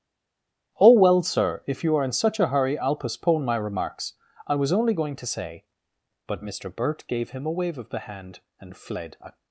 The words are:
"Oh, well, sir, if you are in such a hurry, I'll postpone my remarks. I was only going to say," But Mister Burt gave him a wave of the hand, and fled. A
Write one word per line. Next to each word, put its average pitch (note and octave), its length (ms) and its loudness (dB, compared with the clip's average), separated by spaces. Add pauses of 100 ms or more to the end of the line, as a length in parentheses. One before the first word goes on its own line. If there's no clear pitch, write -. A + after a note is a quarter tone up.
(800)
"Oh, G#3+ 120 12
well, F#3 300 6
sir, F#2+ 440 0
if C#3 180 -4
you D#3 120 2
are C#3 80 0
in C3 80 -4
such - 280 -2
a E3 80 2
hurry, C3+ 300 0
I'll C#3 180 -2
postpone D#3 480 -2
my A#2 120 0
remarks. G2+ 580 -6 (320)
I D3 80 -2
was C#3+ 180 0
only A3+ 220 2
going D3+ 220 -4
to B2 100 -12
say," E2+ 380 -8 (640)
But G2 160 -6
Mister G#2 280 -10
Burt C#3+ 380 -4
gave A#2+ 240 -4
him C3 120 -8
a D#3 80 -4
wave F3 240 -4
of A#2 140 -12
the A2+ 100 -6
hand, F#2 400 -14 (180)
and F#2 160 -16
fled. E2+ 460 -10
A - 140 -16 (160)